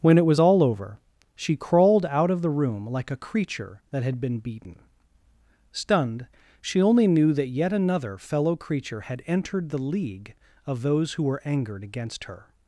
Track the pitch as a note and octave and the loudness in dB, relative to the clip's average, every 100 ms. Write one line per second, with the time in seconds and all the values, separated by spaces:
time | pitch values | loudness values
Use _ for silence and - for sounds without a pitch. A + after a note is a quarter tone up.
0 | E3 E3 E3 D3+ E3+ G3 C#3 G2+ G2 G#2 | 8 6 6 6 6 6 4 0 -8 -16
1 | _ _ _ - - D3+ - F3 F#3+ G#3+ | _ _ _ -10 -4 -4 2 6 6 4
2 | F3 C#3+ F3 F3+ E3+ D3 C#3 G#2 G#2+ C3 | 2 0 0 0 0 0 0 -2 -6 -6
3 | - C3+ - A3 F#3 - G2 G2+ _ C#3 | -6 -10 -4 -4 -4 -8 -12 -16 _ -4
4 | B2 B2+ B2+ A#2+ A#2 A2 F#2 E2 _ _ | -2 -2 -4 -4 -6 -12 -16 -20 _ _
5 | _ _ _ _ _ _ _ - - G3 | _ _ _ _ _ _ _ -14 0 0
6 | B2 A2+ B2+ _ _ _ - F#3 G3 A#3+ | 0 -6 -12 _ _ _ -2 2 4 6
7 | G#3+ D#3+ D#3 C#3+ C3 B2+ F3 G3+ F#3 F3+ | 6 4 4 2 -2 -2 -2 0 0 -2
8 | A#2+ F#2+ - D3+ D#3 E3+ - D3 - A2 | -4 -10 -4 0 0 -2 -4 -6 -4 -12
9 | - B2+ - F3+ F#3 F#3+ D#3+ C#3+ C3 G3 | -10 -10 -2 -4 -2 -6 -4 -4 -4 -4
10 | C#3 F#2+ G#2+ - _ _ - B2+ C3+ D3+ | -6 -8 -16 -20 _ _ -8 -4 0 0
11 | D#3+ - C#3+ C3+ D3 C#3+ A2+ G2 G2+ A#2+ | 0 -2 -2 -2 -2 -2 -2 -8 -10 -8
12 | A#2 - - F#2+ - _ | -8 -10 -14 -16 -20 _